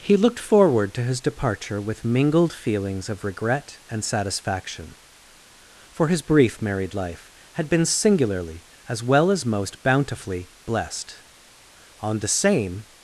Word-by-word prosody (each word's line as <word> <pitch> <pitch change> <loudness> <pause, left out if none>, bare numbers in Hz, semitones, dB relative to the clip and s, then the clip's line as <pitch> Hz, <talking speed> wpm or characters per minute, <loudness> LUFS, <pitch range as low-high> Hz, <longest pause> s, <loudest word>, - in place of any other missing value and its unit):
He 205 -1 +5
looked 235 +3 +3
forward 140 - +4
to 125 - -3
his 125 0 -2
departure 130 -7 -3
with 110 +2 -7
mingled 150 +7 +3
feelings 100 -4 -4
of 105 -1 -7
regret 115 +8 -3
and 110 -2 -6
satisfaction, 100 -2 -4 1.0
for 165 - +1
his 180 -4 +1
brief 140 -9 +4
married 95 -4 -3
life 90 -5 -8 0.2
had 165 -2 -4
been 165 +1 +3
singularly 100 - +2 0.2
as 120 -1 -5
well 140 +8 +5
as 190 -8 +1
most 100 -5 -4
bountifully 120 -9 -1
blessed. - - -5 0.8
On 110 +1 -3
the 105 -1 -3
same 105 - +2
115 Hz, 140 wpm, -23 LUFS, 100-150 Hz, 1.0 s, He